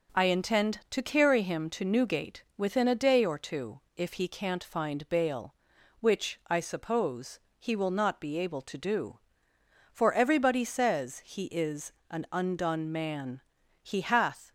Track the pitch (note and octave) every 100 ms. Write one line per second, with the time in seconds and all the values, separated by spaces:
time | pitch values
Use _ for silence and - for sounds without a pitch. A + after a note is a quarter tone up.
0 | _ - F#3 F3+ F3+ A3 G#3+ G#3 _ -
1 | B3+ D4+ D4 B3+ F#3 D#3+ D#3+ - F#3 A3+
2 | B3 D3+ - - _ - G3+ B3+ B3 A#3+
3 | C4+ C4 G3+ D3 - D3+ A#2 A#2+ _ -
4 | F3 - F3+ - F#3+ F3+ - F3 D3+ D3
5 | D3+ E3+ E3 C3 F#2+ _ _ _ _ _
6 | A3+ G3 - - - E3+ - E3 - A#3
7 | F3 A#2+ B2+ - _ _ - A3 F#3+ F#3+
8 | G#3 - D3+ D#3 F#3 D3 - C#3 F#3 G#3
9 | A2 G#2+ _ _ _ _ _ _ _ -
10 | A3 - B3 D4+ B3+ B3+ A#3 - A#3+ D#3+
11 | B2+ - - - F#3+ E3+ D#3 D3 - _
12 | _ E3 - F3+ F#3 F3+ E3+ D#3+ D#3 D#3+
13 | D#3+ D3+ C3 B2+ _ _ _ _ - G3
14 | - A#3 E3+ - -